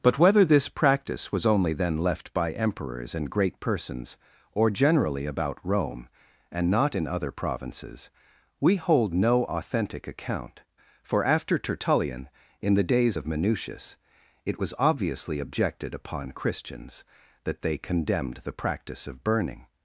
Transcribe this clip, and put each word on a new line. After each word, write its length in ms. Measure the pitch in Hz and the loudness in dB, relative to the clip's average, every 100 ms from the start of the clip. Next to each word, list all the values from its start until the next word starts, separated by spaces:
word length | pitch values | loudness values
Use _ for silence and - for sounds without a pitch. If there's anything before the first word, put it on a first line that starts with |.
But 140 | 123 135 | 4 6
whether 260 | 175 208 | 6 8
this 260 | 165 147 - | 6 6 4
practice 640 | - 147 139 - 64 - | 2 2 2 -2 -8 -4
was 140 | 95 | 0
only 280 | 110 104 87 | 2 4 2
then 240 | 76 87 78 | 2 0 2
left 360 | 90 82 - | 0 -2 -4
by 200 | 90 85 | -2 -2
emperors 600 | - 110 - 67 62 60 | -2 -4 -2 -8 -8 -6
and 160 | 82 73 | -6 -2
great 300 | 104 95 - | 0 0 0
persons, 580 | 120 98 - 64 60 - _ _ _ | -4 -4 -4 -8 -10 -16 _ _ _
or 200 | 104 110 | 2 2
generally 540 | 101 143 160 85 69 | 4 4 4 2 0
about 340 | 73 71 76 - | -4 -2 -4 -4
Rome, 460 | 90 101 73 62 62 _ _ _ _ | -2 0 0 -6 -14 _ _ _ _
and 200 | 87 87 | -2 2
not 240 | 104 143 | 2 2
in 120 | 98 76 | 0 -2
other 240 | 85 76 | -2 -4
provinces, 800 | - 85 62 65 - 57 58 - _ _ _ _ _ | -4 -4 -4 -8 -10 -12 -14 -18 _ _ _ _ _
we 160 | 143 | 2
hold 380 | 196 - 147 107 | 2 4 4 4
no 320 | 85 113 123 | 2 4 2
authentic 640 | 110 82 - 117 107 73 - | 0 -4 -2 -4 -2 -6 -10
account; 560 | - - 95 58 - _ _ _ _ | -10 -6 -6 -8 -16 _ _ _ _
for 220 | - 104 | -2 0
after 340 | 113 156 - 165 | 2 2 2 -2
Tertullian, 680 | - 90 - 139 76 62 67 _ _ _ | -2 -4 2 2 2 -4 -12 _ _ _
in 140 | 101 | 2
the 100 | 101 | 4
days 340 | 90 123 120 87 | 4 4 2 0
of 100 | 73 | -2
Minucius, 680 | 78 95 110 - 50 - - _ _ _ _ | 0 2 0 -4 -10 -14 -18 _ _ _ _
it 140 | - 95 | -6 -4
was 160 | 95 - | -4 0
obviously 600 | 139 147 90 67 - 76 | 0 2 -2 -4 -4 -4
objected 540 | 69 - 92 - 69 | -4 -2 -2 -2 -8
upon 380 | - - 73 67 | -8 -8 -8 -8
Christians, 720 | - - - - 60 58 - _ _ _ _ | -4 -4 -4 -10 -14 -14 -18 _ _ _ _
that 180 | 80 76 | -6 -4
they 160 | 82 78 | -4 -4
condemned 640 | - 87 76 92 67 - | 0 0 2 -2 -2 -6
the 80 | 71 | -10
practice 560 | - - 76 - 65 - | -6 -4 -4 -10 -12 -12
of 160 | 65 | -6
burning. 420 | - 113 80 55 - _ | -2 0 -2 -6 -20 _